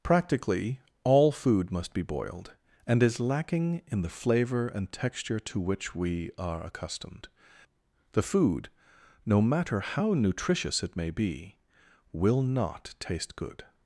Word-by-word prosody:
Practically 135 - +2 0.2
all 140 +4 +8
food 110 -11 +2
must 85 -1 -5
be 95 - -1
boiled, 85 - -7 0.3
and 120 +1 +5
is 120 0 +4
lacking 165 +7 0
in 105 -4 -2
the 85 -1 -6
flavor 120 0 +2
and 100 -5 -6
texture 125 -3 -3
to 110 -1 -6
which 95 +1 -3
we 85 -1 -3
are 85 -3 -5
accustomed. - - -10 0.9
The - - +3
food, - - +2 0.6
no 105 -1 +5
matter 120 - +2
how 205 - 0
nutritious 145 - +1
it - - -6
may 85 -2 -3
be, 90 0 -4 0.5
will 105 +11 +3
not 130 -7 -2
taste - - -5
good. - - -10
115 Hz, 140 wpm, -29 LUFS, 95-135 Hz, 0.9 s, all